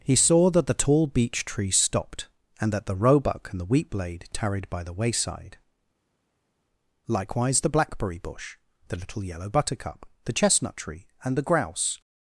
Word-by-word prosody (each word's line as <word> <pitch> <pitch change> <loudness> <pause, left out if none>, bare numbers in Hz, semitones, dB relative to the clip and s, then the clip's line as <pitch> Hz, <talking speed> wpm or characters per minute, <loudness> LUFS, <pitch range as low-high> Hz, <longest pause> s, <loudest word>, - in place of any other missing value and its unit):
He 135 - +2
saw 170 +8 +7
that 175 -2 +3
the 125 - 0
tall 150 +5 +3
beech 125 -3 -1
tree 100 -4 -5
stopped, - - +2 0.3
and 110 0 -1
that 105 +1 -4
the 100 - -5
roebuck 130 +8 +2
and 95 - -8
the 90 - -9
wheat 140 +5 +1
blade 90 -2 -8
tarried 100 -2 -5
by 90 -1 -8
the 85 0 -12
wayside, 115 +3 -3 1.5
likewise 120 +5 +1
the 165 - -1
blackberry 145 - -2
bush, - - -13 0.3
the - - -7
little 95 +4 -10
yellow 90 +2 -10
buttercup, 150 +7 -3 0.2
the - - -5
chestnut - - +3
tree, 80 +5 -12 0.2
and 130 +1 -3
the 150 - 0
grouse. 165 -1 0
115 Hz, 165 wpm, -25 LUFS, 95-140 Hz, 1.5 s, saw